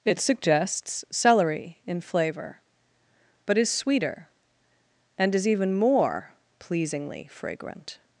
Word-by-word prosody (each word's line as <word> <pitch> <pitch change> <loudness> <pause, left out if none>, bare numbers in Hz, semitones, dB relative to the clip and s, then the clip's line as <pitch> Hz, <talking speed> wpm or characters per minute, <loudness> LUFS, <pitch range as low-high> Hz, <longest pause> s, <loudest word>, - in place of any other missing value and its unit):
It - - +2
suggests 175 - +1
celery 170 -8 +3
in 175 0 -5
flavor, 160 -3 -3 0.9
but 205 - +2
is 230 0 +3
sweeter 275 +3 -1 0.9
and 190 +1 +1
is 195 +2 +1
even 195 -3 +1
more 245 +7 +2 0.3
pleasingly 155 -4 -5
fragrant. - - -11
190 Hz, 100 wpm, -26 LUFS, 165-220 Hz, 0.9 s, celery